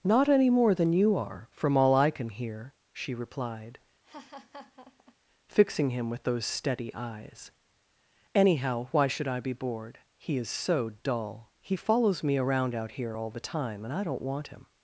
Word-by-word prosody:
"Not 230 +9 +5
any 270 -3 +6
more 240 -4 +6
than 170 -2 +2
you 205 +4 +5
are, 115 - -6
from 140 -3 +1
all 135 0 +6
I 140 +3 +6
can 125 -6 -6
hear," 110 +3 -9 0.2
she 130 - -6
replied, 120 -1 -8 1.7
fixing 155 -10 +3
him 120 -2 -3
with 120 +2 -7
those 120 -2 -1
steady 125 -4 -2
eyes. 115 -2 -11 0.8
"Anyhow, 135 -11 +3
why 145 -3 +4
should 140 +1 -3
I 125 -1 -2
be 130 - -3
bored? 115 -3 -7 0.2
He 145 -5 -4
is 120 - -5
so 130 -11 -1
dull. 115 -3 -4
He 190 - -3
follows 220 -3 +2
me 140 -1 +2
around 130 -1 0
out 110 -1 -5
here 115 -4 -6
all 110 0 -5
the 120 +2 -10
time, 115 -7 -5
and 130 - -6
I 200 +6 -2
don't 140 -7 -4
want 140 +2 -5
him." - - -18
130 Hz, 175 wpm, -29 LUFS, 115-160 Hz, 1.7 s, any